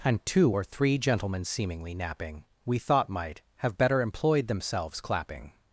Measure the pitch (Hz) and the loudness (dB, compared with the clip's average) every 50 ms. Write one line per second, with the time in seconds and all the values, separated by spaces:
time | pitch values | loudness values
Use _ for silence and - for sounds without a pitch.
0 | - 139 117 104 _ - - 185 180 127 98 101 95 - - - 139 139 139 139 | 2 2 0 0 _ 2 4 6 6 6 4 2 -2 -4 -2 0 2 2 2 2
1 | - 135 120 101 - 98 95 92 92 - - - 107 92 85 82 82 85 87 90 | 2 2 2 2 0 -2 -4 -4 -4 -4 -4 -2 -2 -2 -4 -6 -8 -8 -6 -6
2 | 90 85 80 _ - 78 76 76 - _ _ _ _ 123 123 120 - - 143 135 | -6 -6 -6 _ -8 -10 -10 -14 -16 _ _ _ _ -2 -2 -2 2 2 2 2
3 | 127 - 98 90 85 80 76 - _ _ _ _ - 123 95 - 127 127 135 131 | 4 0 -4 -4 -4 -6 -10 -14 _ _ _ _ -4 -4 2 2 4 4 4 2
4 | 120 110 - - - 156 156 147 123 110 113 92 - - - 95 80 78 - - | 0 -2 -4 0 0 2 2 2 2 0 -4 -4 -4 -4 -4 -4 -4 -6 -10 -12
5 | - - 107 87 82 - 78 67 73 71 _ _ _ _ | -4 -2 -2 -2 -2 -6 -12 -12 -12 -16 _ _ _ _